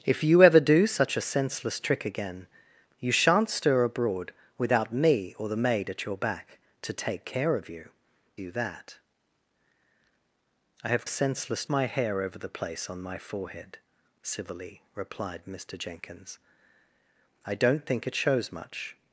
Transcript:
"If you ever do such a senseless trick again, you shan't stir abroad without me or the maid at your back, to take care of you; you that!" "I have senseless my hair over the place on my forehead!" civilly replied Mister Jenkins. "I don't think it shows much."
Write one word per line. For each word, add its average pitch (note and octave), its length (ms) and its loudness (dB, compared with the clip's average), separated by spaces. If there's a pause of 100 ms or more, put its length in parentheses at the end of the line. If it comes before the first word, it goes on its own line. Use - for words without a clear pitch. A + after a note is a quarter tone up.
"If - 200 2
you E3+ 200 10
ever D#3+ 160 12
do D3+ 280 6
such - 280 -2
a A2 60 -2
senseless C3 580 -4
trick - 260 -2
again, F#2 420 -8 (520)
you B2 120 -2
shan't F#3+ 400 4
stir C3 320 2
abroad A2 500 -2 (240)
without A2+ 360 2
me B2 440 2
or A2 100 -6
the G#2+ 100 -2
maid A#2 340 0
at - 140 -8
your G2+ 120 -6
back, G2+ 420 -6 (220)
to - 120 -8
take - 320 -6
care C#3 300 -2
of F#2+ 140 -6
you; E2 220 -14 (460)
you F#2 140 -10
that!" G2+ 460 -6 (1900)
"I A2+ 60 -4
have A#2 180 0
senseless - 600 -4
my C3+ 200 0
hair G#2+ 340 -2
over F#2 160 -6
the F#2 100 -10
place - 400 -8
on F#2 140 -8
my F#2 160 -8
forehead!" F2+ 600 -10 (420)
civilly F#2 600 -10 (120)
replied F#2+ 520 -8
Mister F#2+ 300 -12
Jenkins. F2+ 600 -14 (1040)
"I G#2 100 -4
don't B2 300 2
think A#2+ 240 -4
it - 80 -6
shows C3 340 0
much." - 460 -14 (180)